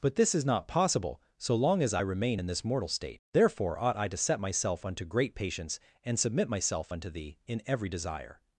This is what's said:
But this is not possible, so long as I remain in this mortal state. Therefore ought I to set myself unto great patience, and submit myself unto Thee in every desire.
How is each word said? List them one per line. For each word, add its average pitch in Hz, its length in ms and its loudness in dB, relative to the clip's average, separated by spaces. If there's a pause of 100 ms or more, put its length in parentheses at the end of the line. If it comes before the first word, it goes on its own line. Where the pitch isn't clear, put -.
But 139 140 0
this 220 200 4
is 156 80 2
not 127 240 2
possible, 131 540 0 (160)
so - 180 0
long 160 260 4
as 120 120 2
I 92 80 2
remain 98 400 0
in 90 100 -2
this 90 160 -4
mortal 113 240 0
state. - 320 -6 (140)
Therefore 127 460 4
ought 117 180 2
I 104 120 0
to 98 80 -4
set 151 220 0
myself 95 460 -2
unto 92 200 -6
great 107 300 0
patience, 87 440 -6 (240)
and 120 160 -2
submit 123 300 2
myself 92 440 -2
unto 87 180 -6
Thee 78 280 -10 (100)
in 113 180 -6
every 113 240 -2
desire. 82 520 -6 (180)